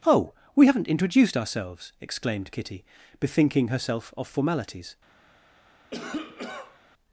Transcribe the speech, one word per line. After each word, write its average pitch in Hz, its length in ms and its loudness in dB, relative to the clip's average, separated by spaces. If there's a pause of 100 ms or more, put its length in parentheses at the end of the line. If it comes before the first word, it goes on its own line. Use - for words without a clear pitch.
"Oh, 226 300 2 (220)
we 277 120 10
haven't 262 220 4
introduced 180 500 4
ourselves," 98 560 -6 (100)
exclaimed 104 500 -6
Kitty, - 340 -12 (340)
bethinking 139 500 2
herself 117 460 -4
of 123 120 -8
formalities. 139 680 -4 (2250)